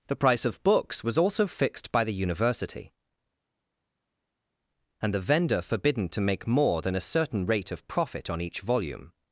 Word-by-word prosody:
The - - -2
price - - +3
of - - -2
books - - +3
was 115 +5 0
also 200 +5 +3
fixed 140 -6 -2
by 120 -1 +3
the 110 -1 -3
University, 95 +5 -2 2.1
and 110 -2 -1
the 100 - -1
vendor 155 - +2
forbidden 125 -11 -1
to 105 - -2
make 100 +1 -1
more 120 - +3
than 95 +2 -2
a 95 - +1
certain 140 - +1
rate 105 -2 -1
of - - -9
profit - - -3
on 85 0 -3
each 85 0 -6
volume. 105 -7 -3
110 Hz, 165 wpm, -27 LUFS, 95-140 Hz, 2.1 s, price